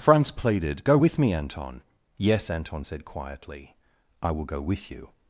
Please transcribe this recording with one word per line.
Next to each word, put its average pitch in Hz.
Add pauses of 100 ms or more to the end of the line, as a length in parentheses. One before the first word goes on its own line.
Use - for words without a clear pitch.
Franz 151
pleaded, 85
"Go 143
with 156
me, 123
Anton!" 69 (340)
"Yes," 104
Anton 80
said 73
quietly, 69 (460)
"I 85
will 78
go 71
with 85
you." - (180)